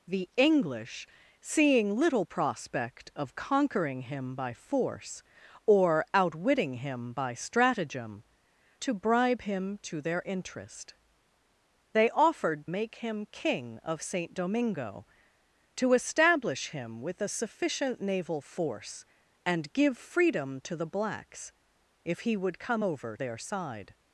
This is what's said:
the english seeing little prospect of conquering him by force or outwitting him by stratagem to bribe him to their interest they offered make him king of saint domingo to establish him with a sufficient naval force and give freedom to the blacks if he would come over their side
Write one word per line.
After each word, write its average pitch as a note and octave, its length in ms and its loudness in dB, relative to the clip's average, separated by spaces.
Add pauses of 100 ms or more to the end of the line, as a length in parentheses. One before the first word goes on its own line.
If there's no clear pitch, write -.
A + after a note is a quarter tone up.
the F3+ 280 -4
english A#3+ 720 2 (340)
seeing B3 540 4
little C4 300 2
prospect - 880 -4
of C#3+ 200 -6
conquering F3+ 680 0
him C3 320 -6
by B2+ 180 -4
force - 680 -4 (460)
or F3+ 360 6 (100)
outwitting F#3 640 2
him B2 380 -6
by B2 220 -4
stratagem C#3 880 0 (580)
to C4+ 120 -2
bribe A#3 500 2
him G3 360 -4
to D3+ 240 -8
their E3+ 240 -2
interest - 680 -10 (1000)
they A3 180 6
offered F#3 580 2
make G#3 320 -6
him G#3+ 300 -6
king B2 520 -4
of D#3+ 240 -6
saint E3+ 320 -6
domingo F3+ 720 -4 (680)
to B3+ 180 4
establish D4 760 2
him A#2 320 -8
with E3 180 -6
a G3+ 100 -2
sufficient - 720 -4
naval F3+ 420 -2
force - 600 -6 (440)
and E3 260 0
give C#4 240 4
freedom D3 640 0
to - 160 -8
the D#3+ 100 -4
blacks F#3+ 680 -6 (520)
if E3+ 160 -2
he A3+ 160 0
would F#3 220 -2
come A3 260 -2
over C#3 340 -4
their A#2 240 -6
side C#3 560 -8 (180)